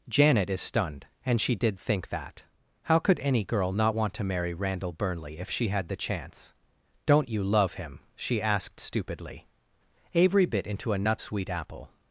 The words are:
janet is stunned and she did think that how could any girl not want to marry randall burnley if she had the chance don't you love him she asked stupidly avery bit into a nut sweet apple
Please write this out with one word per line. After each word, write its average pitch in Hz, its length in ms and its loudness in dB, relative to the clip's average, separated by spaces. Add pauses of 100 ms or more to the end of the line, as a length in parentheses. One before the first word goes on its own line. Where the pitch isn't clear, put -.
janet 131 400 4
is 95 120 0
stunned 78 460 -2 (180)
and 123 140 2
she - 160 2
did 104 240 0
think 98 300 -2
that - 340 -8 (400)
how 165 160 4
could 180 200 4
any 131 240 2
girl 95 280 0
not 110 240 2
want 107 220 0
to - 80 -4
marry 90 300 0
randall 92 400 -2
burnley 82 460 -4
if 92 100 -6
she - 180 -2
had 95 220 0
the 95 80 -4
chance - 560 -6 (520)
don't 147 240 4
you 107 140 0
love 101 320 2
him 76 240 -10 (160)
she 113 260 -2
asked 104 380 0
stupidly - 680 -6 (680)
avery 185 300 4
bit 107 200 -2
into 104 280 -2
a 98 40 2
nut 107 240 0
sweet 101 300 -4
apple 78 400 -6 (220)